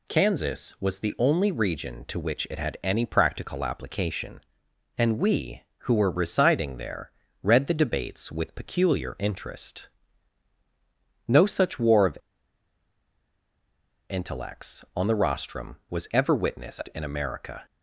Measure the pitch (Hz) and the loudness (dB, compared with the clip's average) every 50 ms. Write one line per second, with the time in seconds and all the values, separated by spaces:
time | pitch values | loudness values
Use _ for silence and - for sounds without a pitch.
0 | _ _ - 156 185 214 202 139 78 71 65 - - - - _ 98 98 95 - | _ _ 2 4 4 4 2 0 -2 -2 -2 -2 -6 -6 -6 _ -2 -2 0 0
1 | - 107 - - 117 139 156 175 202 208 175 120 110 95 82 - - 65 60 58 | -2 -4 0 2 2 2 4 4 2 0 2 2 0 0 0 -2 -4 -8 -8 -10
2 | 60 - - 87 76 80 73 - - - - - - 78 - - - 95 98 113 | -10 -6 -6 -4 -2 -2 -4 -4 -6 -6 -6 -4 -4 -6 -6 -4 -2 0 0 0
3 | 120 - - - 85 78 - - - - - 69 69 62 65 - - - - - | 0 2 4 4 4 4 0 -4 -8 -8 -6 -4 -4 -4 -4 -8 -10 -8 -4 -2
4 | 92 82 - - - 110 107 104 _ _ _ _ _ _ _ _ _ _ _ - | -2 -2 -2 -6 -8 -10 -12 -18 _ _ _ _ _ _ _ _ _ _ _ 0
5 | 120 117 110 113 175 220 190 92 65 60 57 - _ _ _ _ - - 120 107 | 0 2 2 2 2 2 2 0 -2 -6 -12 -14 _ _ _ _ 0 2 2 4
6 | 101 95 78 87 87 82 - - 139 165 170 98 78 69 65 60 58 52 50 - | 4 2 2 0 0 2 4 4 4 4 4 2 -2 -6 -6 -8 -8 -8 -8 -10
7 | - _ _ _ _ _ _ _ - 98 113 131 139 135 170 151 156 117 - 69 | -12 _ _ _ _ _ _ _ 2 4 4 4 4 2 2 2 2 2 2 -2
8 | 60 57 - - - - - 80 80 - _ - - - - 175 185 180 135 80 | -2 -4 -6 -8 -8 -6 -4 -4 -4 -4 _ -12 -10 -4 0 2 4 4 4 2
9 | 64 64 - - 101 104 98 - - - - - - - - - - _ _ _ | 0 -6 -4 -2 -2 -2 -2 -2 -8 -8 -8 -8 -8 -8 -10 -14 -16 _ _ _
10 | _ _ _ _ _ _ _ _ _ _ _ _ _ _ _ _ _ _ _ _ | _ _ _ _ _ _ _ _ _ _ _ _ _ _ _ _ _ _ _ _
11 | _ _ _ _ _ - 120 147 190 - - - 185 - - - 117 113 110 104 | _ _ _ _ _ 4 6 6 6 6 4 2 0 0 0 0 4 6 6 6
12 | 98 90 76 - _ _ _ _ _ _ _ _ _ _ _ _ _ _ _ _ | 6 4 2 -4 _ _ _ _ _ _ _ _ _ _ _ _ _ _ _ _
13 | _ _ _ _ _ _ _ _ _ _ _ _ _ _ _ _ _ _ _ _ | _ _ _ _ _ _ _ _ _ _ _ _ _ _ _ _ _ _ _ _
14 | _ _ 95 92 87 - - 64 57 50 - - - - - - - _ _ 98 | _ _ -6 -6 -4 -4 -6 -6 -8 -10 -8 -8 -6 -6 -6 -6 -10 _ _ -2
15 | 95 104 113 104 98 73 65 - - - - 64 58 53 - _ _ _ 82 85 | 0 0 2 2 2 0 0 -2 -4 -8 -8 -10 -10 -10 -14 _ _ _ -4 -4
16 | - - - 120 139 - 156 113 92 82 - 64 62 60 - - - - _ - | -4 0 0 0 2 2 2 2 2 -2 -2 -4 -12 -10 -8 -8 -8 -8 _ -6
17 | 78 71 71 73 71 65 55 - - - 53 - - _ _ _ | -6 -4 -4 -4 -4 -4 -6 -8 -10 -12 -12 -14 -16 _ _ _